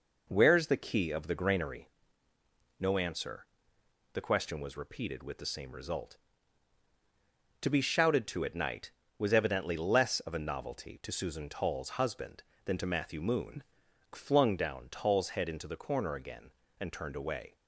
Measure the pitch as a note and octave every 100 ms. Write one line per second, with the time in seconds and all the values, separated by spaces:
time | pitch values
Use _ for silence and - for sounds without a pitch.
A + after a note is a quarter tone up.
0 | _ _ _ G2 C3 F3 D#3 E3+ - A2+
1 | D#2+ D#2 D#2+ E2+ F2+ F#2+ D2 B1 - _
2 | _ _ _ _ _ _ _ _ F#2+ G2
3 | F2+ E2 - G1+ - _ _ _ _ _
4 | _ - - G#2 - D#2+ C#2+ D2 C#2+ -
5 | G#2 B1+ C#2 C#2+ D2 - C2+ C2+ C#2 D#2+
6 | A#1 - _ _ _ _ _ _ _ _
7 | _ _ _ _ _ _ C#3 C#3 - -
8 | E3 D3 G#2+ F2+ C#2+ E2+ C#2+ A#1 - _
9 | _ _ G#2 A2+ G#2 F#2+ E2+ D#2+ E2+ A#2+
10 | B2+ - - E2 D2+ C2+ B1+ - - B1+
11 | - - F#2 D#2 D2 - F2+ C2+ C2+ -
12 | C3 - B1 - _ _ - F#2 F#2 E2+
13 | - D#2+ F2+ A#2+ A1 D3 - _ _ _
14 | _ - - C#3+ B2 F2+ D#2+ C2 B1+ -
15 | G#2 G2 F2+ - E2+ D#2+ D#2 E2 - C#3
16 | F2+ C#2 B1+ A#1 A#1+ _ _ _ - -
17 | D#2 C#2 D2 C#2 G1+ _